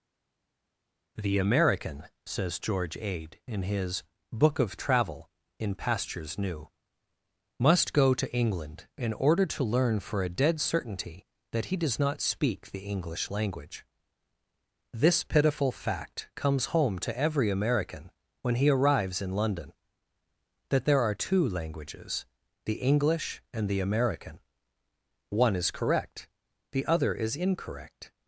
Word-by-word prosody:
"The 100 -1 0
American," 100 - +2 0.2
says 90 -1 -3
George 90 -6 -2
Ade, 90 -6 -6
in 105 -6 -4
his 95 -2 -2 0.3
book 150 +6 +3
of 120 -7 0
travel, - - 0 0.3
"In 105 -3 -2
Pastures 80 -4 -3
New," 90 -6 -5 0.9
"must 160 +8 +5
go 135 -3 +6
to 125 - -2
England 90 -11 -2
in 115 -3 -2
order 165 - +4
to 135 - -2
learn 115 -2 +2
for 100 0 -3
a 90 - -1
dead 150 - +2
certainty 100 - -2 0.3
that 115 0 -1
he 190 - -1
does 155 -9 0
not 140 0 0
speak 120 -3 0
the 95 0 -8
English 95 -5 -4
language... 100 -8 -5 1.1
This 160 +7 +4
pitiful 145 -3 +3
fact - - -6
comes 140 +2 +1
home 125 - +2
to 115 +5 -4
every 145 -6 +2
American 105 +5 -1 0.3
when 120 -1 +1
he 140 +3 +4
arrives 130 -10 +3
in 95 -1 -4
London 100 -7 -2 1.0
that 135 -2 +2
there 145 -2 +5
are 110 -3 +1
two 170 - +2
languages, 80 -5 -6 0.4
the 110 +3 -3
English 145 +4 +2
and 110 -4 -2
the 100 -1 0
American. 105 0 -1 0.9
One 110 -1 +3
is 90 -1 +2
correct; - - -2 0.4
the 135 -1 -1
other 165 +1 +3
is 110 +2 -2
incorrect. 185 +3 -5
110 Hz, 135 wpm, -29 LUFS, 95-140 Hz, 1.1 s, go